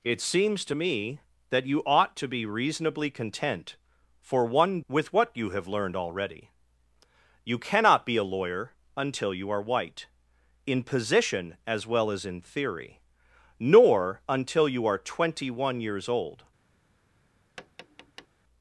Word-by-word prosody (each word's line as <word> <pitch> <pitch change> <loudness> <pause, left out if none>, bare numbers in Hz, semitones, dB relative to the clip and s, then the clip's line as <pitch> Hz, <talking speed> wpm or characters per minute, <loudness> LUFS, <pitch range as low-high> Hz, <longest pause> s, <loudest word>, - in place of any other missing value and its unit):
"It 120 -1 -1
seems 200 +1 +1
to 145 - -4
me 145 - -2 0.3
that 130 0 +1
you 145 +3 0
ought 140 - +4
to 140 - -5
be 120 -4 -4
reasonably 150 +7 -2
content 115 -6 -5 0.5
for 125 - +1
one 165 +9 +3
with 150 +3 -1
what 230 +5 +2
you 110 -4 -4
have 95 -1 -6
learned 100 -2 -3
already. 95 +2 -6 0.9
You 120 +1 -2
cannot 210 - +5
be 120 -2 0
a - - +2
lawyer 95 -2 -5 0.2
until 140 -8 -3
you 100 +3 -7
are 105 -1 -1
white, 120 +2 -3 0.6
in 130 -2 -1
position 115 - 0
as 110 -2 -3
well 115 -2 +1
as 100 -1 -5
in 90 -3 -9
theory, 140 +11 -7 0.6
nor 475 +2 +7
until 135 +3 +2
you 125 -3 -2
are - - +2
twenty 165 -5 -3
one 125 -1 -3
years 105 -2 -6
old. 120 - -4
125 Hz, 140 wpm, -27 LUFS, 105-150 Hz, 0.9 s, nor